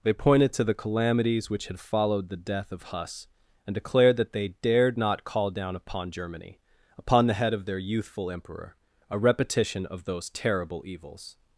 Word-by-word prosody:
They 110 - +3
pointed 140 +4 +5
to 125 - +1
the 110 -1 +1
calamities 115 +1 +1
which 105 -1 -4
had 95 -1 -10
followed 105 -3 0
the 95 - -8
death 100 +3 -6
of 95 - -11
Huss, - - -9 0.4
and 100 - -4
declared 125 +3 +5
that 115 - -1
they 100 -3 -4
dared 120 +1 +4
not 105 -3 0
call 100 -2 -1
down 95 -1 -6
upon 90 0 -8
Germany, 85 -1 -11 0.4
upon 120 -1 +5
the 115 - +3
head 115 +1 0
of 100 -4 -4
their 95 -1 -4
youthful 100 -2 -5
emperor, 90 -1 -13 0.3
a 100 - -2
repetition 115 -5 +2
of 90 -2 -12
those 90 -2 -6
terrible 90 -6 -3
evils. 95 -2 -14
105 Hz, 180 wpm, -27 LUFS, 95-115 Hz, 0.4 s, pointed